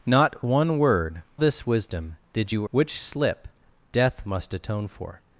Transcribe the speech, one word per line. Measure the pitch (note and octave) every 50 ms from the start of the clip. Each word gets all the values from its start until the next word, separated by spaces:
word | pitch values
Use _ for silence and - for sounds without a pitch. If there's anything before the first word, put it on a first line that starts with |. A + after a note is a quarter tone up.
| _
Not | B2 B2+ C3+ D3+ D#3 - - -
one | A#2+ B2+ C#3+ D#3+ E3 D#3+ D3
word | D3 C#3 G#2+ F2 D#2+ D#2+ D#2+ E2 - _ _
"'This | - D#3 D3+ - - -
wisdom | A#2+ A#2 A2+ G2 - F#2 E2+ D#2+ E2 D#2+ _ _ _ -
did | A2 G#2+ G2+
you! | A2+ G#2+ G#2 G#2
Which | - C3 D#3 D3+ - -
slip | - - - C#3+ D3 A2 D#2+ - - - _ _ _ _ _ _ _ _
"'Death | - A#2+ B2+ C3 - - -
must | G2+ F#2+ F#2 - - -
atone | F#2 - - G#2+ G#2 G#2 G2+
for!"' | - - F2+ E2+ - - _ _ _